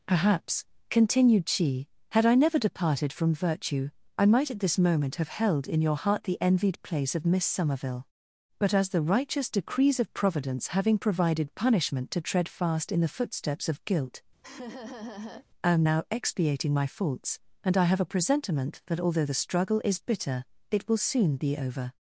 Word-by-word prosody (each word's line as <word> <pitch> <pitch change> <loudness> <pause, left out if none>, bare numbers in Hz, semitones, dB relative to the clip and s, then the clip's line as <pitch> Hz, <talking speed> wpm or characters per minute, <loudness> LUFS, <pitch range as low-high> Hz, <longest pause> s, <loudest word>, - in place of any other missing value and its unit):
Perhaps," 185 0 +1 0.2
continued 230 -4 +5
she, 140 -6 0 0.2
"had 225 0 +3
I 235 +1 +6
never 310 +4 +5
departed 155 - -1
from 165 0 +1
virtue, 150 -4 -2 0.3
I 200 - +4
might 250 +7 +5
at 230 - -7
this 190 -3 +1
moment 160 -7 +2
have 165 -3 -3
held 190 -11 -1
in 160 - 0
your 155 -1 +1
heart 205 +8 0
the 180 -3 -4
envied 185 +1 +2
place 140 -4 -2
of 170 0 -3
Miss 180 +1 +3
Somerville; 135 -6 -2 0.5
but 200 -1 +1
as 195 -1 +3
the 175 -5 0
righteous 255 - 0
decrees 260 - +1
of 235 - -2
Providence 140 - -2
having 205 +4 +2
provided 165 -7 0
punishment 170 - 0
to 175 - -1
tread 175 +2 -1
fast 165 +1 -3
in 170 -4 +1
the 165 -3 -1
footsteps 170 - -4
of 155 -2 -4
guilt, 150 - -3 1.4
I 175 - +4
am 165 -2 +4
now 160 0 +2
expiating 155 - -1
my 140 -1 +1
faults, 140 -2 -4 0.2
and 185 -1 +1
I 185 -2 +4
have 190 +2 +2
a 185 - -3
presentiment 175 - -1
that 170 -1 -2
although 170 -3 0
the 140 -1 -3
struggle 185 +9 0
is 195 -3 +1
bitter, 135 - -4 0.3
it 210 0 -2
will 225 -1 +2
soon 210 - +2
be 145 +1 -2
over. 130 -2 -5
175 Hz, 175 wpm, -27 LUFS, 150-205 Hz, 1.4 s, I